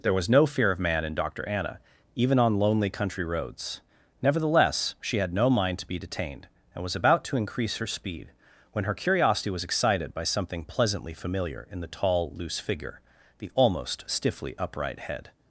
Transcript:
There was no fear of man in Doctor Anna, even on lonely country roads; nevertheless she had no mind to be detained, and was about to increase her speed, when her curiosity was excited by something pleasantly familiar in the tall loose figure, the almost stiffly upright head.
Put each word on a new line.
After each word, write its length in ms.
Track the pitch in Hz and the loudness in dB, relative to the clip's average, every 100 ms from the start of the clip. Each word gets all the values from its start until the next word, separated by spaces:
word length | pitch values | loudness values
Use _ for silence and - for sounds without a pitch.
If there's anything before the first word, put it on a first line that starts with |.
There 100 | 110 | 2
was 160 | 95 90 | 2 4
no 180 | 131 151 | 6 6
fear 240 | - 107 | 4 2
of 80 | 90 | 2
man 260 | 87 80 | 2 0
in 80 | 78 | 0
Doctor 340 | 78 80 - - | -2 -4 -4 -4
Anna, 320 | 104 82 - _ _ _ | -2 -4 -8 _ _ _
even 240 | - 123 131 | 0 2 4
on 180 | 117 101 | 4 4
lonely 320 | 104 110 101 | 4 4 0
country 340 | - 101 - | 0 -4 -2
roads; 580 | 82 85 62 - - - _ _ _ _ | -2 -2 -4 -8 -12 -12 _ _ _ _
nevertheless 760 | 131 156 156 160 90 - - - | 2 2 2 4 4 2 -4 -6
she 180 | - 110 | -2 0
had 140 | 92 | 0
no 160 | 90 123 | 2 4
mind 300 | 120 92 90 | 4 2 -2
to 100 | - | -6
be 120 | 87 | -8
detained, 480 | 85 - 80 65 - _ _ | -6 -6 -6 -8 -16 _ _
and 80 | - | -8
was 120 | 90 | -4
about 280 | 90 156 160 | 2 4 4
to 120 | - 131 | 2 -2
increase 400 | 104 - 110 - | -2 -2 -4 -4
her 80 | |
speed, 460 | 87 - 98 80 52 _ _ _ _ | -6 -6 -6 -8 -12 _ _ _ _
when 140 | 107 | -2
her 100 | 98 | -2
curiosity 560 | 98 - 185 135 104 107 | -2 0 4 4 2 0
was 120 | 90 | -4
excited 480 | 87 - 120 98 76 | -4 0 2 2 -2
by 120 | - | -4
something 420 | 82 104 90 85 | -2 -2 -2 -6
pleasantly 480 | 78 - 113 98 60 | -6 0 0 0 -6
familiar 540 | 80 90 95 87 58 - | -8 -4 -2 -2 -6 -10
in 100 | 98 | -8
the 160 | 82 - | -8 -2
tall 340 | 95 90 80 | 2 2 0
loose 240 | 78 85 - | -6 -8 -6
figure, 440 | - 85 65 - _ _ _ _ | -4 -4 -6 -12 _ _ _ _
the 140 | - | -4
almost 500 | - 123 82 64 - - | 4 4 4 -4 -8 -6
stiffly 500 | - 120 - 69 - | -2 -2 -2 -10 -6
upright 440 | 90 76 69 - | -6 -4 -6 -6
head. 280 | - 71 - _ _ | -8 -8 -10 _ _